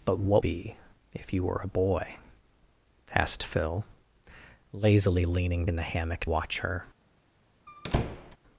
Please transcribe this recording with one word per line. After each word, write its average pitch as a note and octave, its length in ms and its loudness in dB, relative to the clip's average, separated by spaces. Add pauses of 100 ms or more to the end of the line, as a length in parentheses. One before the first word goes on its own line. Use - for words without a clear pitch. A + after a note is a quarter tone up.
"But F2+ 160 0
what G2 240 4
be F2 380 -2 (380)
if - 180 -10
you F#2 120 0
were F#2 200 -2
a F#2+ 100 -8
boy?" F#2 440 0 (960)
asked - 300 2
Phil, E2+ 420 -2 (880)
lazily G2+ 500 4
leaning F2 440 0
in F2 80 -2
the E2 60 -4
hammock E2 420 -4
watch D#2+ 340 -2
her. F2 260 -6 (1700)